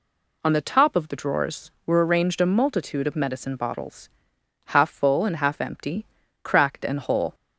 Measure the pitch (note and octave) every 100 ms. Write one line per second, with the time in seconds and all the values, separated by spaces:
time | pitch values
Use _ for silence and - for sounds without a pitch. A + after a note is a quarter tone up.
0 | _ _ _ _ D#3 D#3 - - D4 F3
1 | D#3 C3+ C#3+ D3 D3 - - _ - E3+
2 | E3 E3+ F3+ - F3+ G3+ C#4 G3+ - C#3+
3 | C#3 D3+ C#3 C3 - C3 A#2+ - C2 -
4 | - _ _ _ _ _ - D3 D#3 _
5 | C#3+ C#3 G#3 D#3+ C#3+ D3 B2+ - C#3+ F3+
6 | - _ _ _ - E3+ C#3 - - C#3
7 | - A2+ E2+ _ _